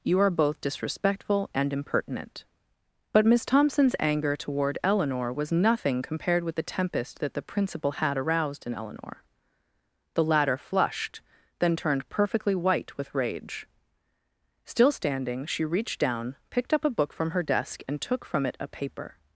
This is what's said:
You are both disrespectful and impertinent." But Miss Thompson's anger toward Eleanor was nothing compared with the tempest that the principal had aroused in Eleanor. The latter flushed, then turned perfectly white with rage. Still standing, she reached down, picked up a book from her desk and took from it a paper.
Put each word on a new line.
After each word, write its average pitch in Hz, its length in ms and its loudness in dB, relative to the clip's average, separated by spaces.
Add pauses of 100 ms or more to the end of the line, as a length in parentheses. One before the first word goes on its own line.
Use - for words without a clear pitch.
You 175 160 2
are 202 120 4
both 156 300 2
disrespectful - 920 -2
and 139 180 0
impertinent." 135 760 -4 (680)
But 214 120 6
Miss 233 200 4
Thompson's 285 540 4
anger 151 360 0
toward 139 480 -2
Eleanor 135 500 0
was 147 180 -2
nothing 170 500 2
compared 170 420 -2
with 170 120 -4
the 156 80 -2
tempest - 560 -4
that 143 140 -2
the - 80 -4
principal 165 520 -2
had 143 240 0
aroused 151 480 -2
in 123 80 -4
Eleanor. - 500 -10 (920)
The 165 100 2
latter 147 340 2
flushed, - 640 -2 (380)
then 170 160 4
turned 143 320 -2
perfectly 208 480 0
white 175 420 0
with - 160 -8
rage. 117 540 -4 (960)
Still 269 300 4
standing, 135 520 -2
she 160 200 -2
reached 175 340 -2
down, 123 360 0 (140)
picked - 240 0
up 302 120 0
a 269 100 2
book 143 160 0
from 165 200 -2
her 175 120 0
desk 131 440 -2
and 147 140 -2
took - 240 -4
from 139 200 0
it 131 140 -2
a 143 80 -6
paper. - 500 -8 (180)